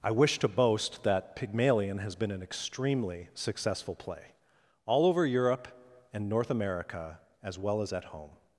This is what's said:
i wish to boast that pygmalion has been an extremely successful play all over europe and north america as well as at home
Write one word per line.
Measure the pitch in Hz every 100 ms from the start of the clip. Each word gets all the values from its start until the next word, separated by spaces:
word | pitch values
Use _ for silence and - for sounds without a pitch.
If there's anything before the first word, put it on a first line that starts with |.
i | 101
wish | 110 147 -
to | 127
boast | 98 123 107 - -
that | 107 95 -
pygmalion | - 101 110 135 113 98 98
has | 101
been | 87 107
an | 95
extremely | 92 - - - 135 135 101 87 90
successful | - - - 110 95 -
play | 85 - 78 - _ _ _ _ _ -
all | 127
over | 175 175 156
europe | 123 123 127 - - - - _
and | 104 101
north | 110 120
america | 120 98 90 87 90 80 80 _ _
as | 101 90
well | 101 107
as | 101
at | 90 -
home | 78 76 - _